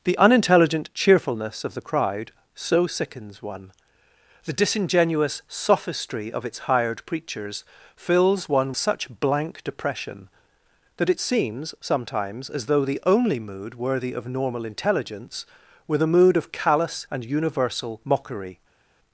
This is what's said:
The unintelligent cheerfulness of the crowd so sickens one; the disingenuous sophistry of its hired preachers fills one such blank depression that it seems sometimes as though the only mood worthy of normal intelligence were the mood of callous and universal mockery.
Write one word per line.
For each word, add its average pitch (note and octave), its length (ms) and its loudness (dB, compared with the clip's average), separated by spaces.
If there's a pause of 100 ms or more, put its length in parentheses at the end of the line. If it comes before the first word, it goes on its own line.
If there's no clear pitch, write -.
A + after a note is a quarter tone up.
The F3+ 140 0
unintelligent F3 760 6
cheerfulness A#2 680 2
of D3 120 -6
the B2 60 -6
crowd A2 500 -2 (240)
so F3 320 2
sickens G#2+ 560 -8
one; G2 280 -10 (760)
the D#3 80 -6
disingenuous E3+ 920 0
sophistry - 880 -2
of A#2+ 100 -4
its - 220 -10
hired A#2 400 0
preachers - 580 -8 (320)
fills F3+ 540 2
one C3+ 280 2
such - 320 -4 (100)
blank D3 460 -2
depression G#2 640 -8 (680)
that E3+ 100 2
it F3+ 100 2
seems D3 600 -4
sometimes A#2+ 680 -4
as B2 180 -6
though C#3+ 180 2
the C3+ 200 -4
only F#3+ 360 2
mood G#2 340 -10
worthy B2+ 380 -4
of A#2+ 160 -8
normal B2+ 360 -4
intelligence A#2 800 -4 (440)
were D3+ 100 0
the D#3+ 80 2
mood F3 300 6
of - 160 -2
callous D#3 580 0
and B2+ 160 -6
universal C3 760 -4
mockery. A2+ 560 -4 (560)